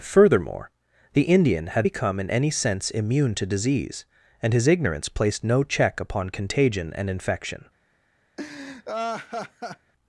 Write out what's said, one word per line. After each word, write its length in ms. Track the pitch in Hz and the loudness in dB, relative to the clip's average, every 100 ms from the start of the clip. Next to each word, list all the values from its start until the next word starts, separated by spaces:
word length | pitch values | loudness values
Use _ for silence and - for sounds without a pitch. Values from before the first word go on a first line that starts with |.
Furthermore, 680 | - 196 202 110 69 50 - _ _ _ _ | 4 6 8 6 0 -10 -14 _ _ _ _
the 80 | 143 | 0
Indian 460 | 147 185 156 82 82 | 4 6 6 2 0
had 200 | 117 | 0
become 400 | 104 - 107 98 | 0 0 -2 -2
in 80 | 95 | -2
any 220 | 113 147 | 0 0
sense 400 | - 120 95 - | 0 -2 -2 -4
immune 440 | 113 107 139 135 98 | -4 0 2 2 0
to 100 | 92 | -2
disease, 580 | 98 117 135 69 - - _ _ _ | -2 0 -2 -4 -10 -18 _ _ _
and 100 | 117 | 0
his 140 | 120 127 | 4 4
ignorance 420 | 180 117 73 - | 4 2 -2 -8
placed 340 | - 107 - | 0 0 0
no 200 | 110 127 | 0 0
check 360 | 143 - 117 - | 0 0 0 0
upon 300 | 92 107 92 | -6 -4 -6
contagion 640 | - 98 - 135 98 82 | -6 -4 2 2 0 -6
and 160 | - 98 | -6 -4
infection. 560 | 92 - 92 - - - _ _ _ _ _ _ - 302 294 277 262 - 220 226 220 - 233 190 _ 240 170 _ _ | -4 -4 -6 -8 -14 -16 _ _ _ _ _ _ -16 -14 -14 -16 -16 -10 -6 -6 -6 -8 -10 -10 _ -16 -16 _ _